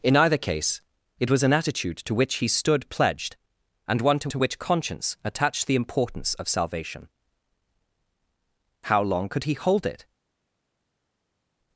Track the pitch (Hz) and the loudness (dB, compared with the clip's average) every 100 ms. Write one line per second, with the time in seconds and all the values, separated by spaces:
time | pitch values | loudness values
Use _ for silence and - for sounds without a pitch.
0 | 127 139 160 151 - 78 - - _ _ | 6 6 6 2 0 -2 -2 -4 _ _
1 | _ _ 120 131 131 147 156 - 92 82 | _ _ 0 4 4 2 0 -4 -6 -6
2 | - 107 131 - 120 - - 151 - - | -4 0 0 0 0 2 2 0 -2 0
3 | 123 76 - - _ _ _ _ - 113 | 0 0 -10 -12 _ _ _ _ -2 2
4 | 127 143 147 135 131 - - 175 - 82 | 2 2 -2 -2 -2 -2 -2 -2 -2 -6
5 | - - 110 - 143 - - 131 120 - | -6 -4 -8 -2 -2 -2 0 0 0 -2
6 | 120 87 - - 107 98 85 85 80 69 | -2 -4 -6 -4 -2 -2 -2 -4 -8 -12
7 | 71 _ _ _ _ _ _ _ _ _ | -18 _ _ _ _ _ _ _ _ _
8 | _ _ _ _ _ _ _ _ - 107 | _ _ _ _ _ _ _ _ 0 2
9 | 104 90 98 139 147 139 180 196 - - | 2 0 -2 -4 -4 -2 0 0 -2 -8
10 | - _ _ _ _ _ _ _ _ _ | -20 _ _ _ _ _ _ _ _ _
11 | _ _ _ _ _ _ _ | _ _ _ _ _ _ _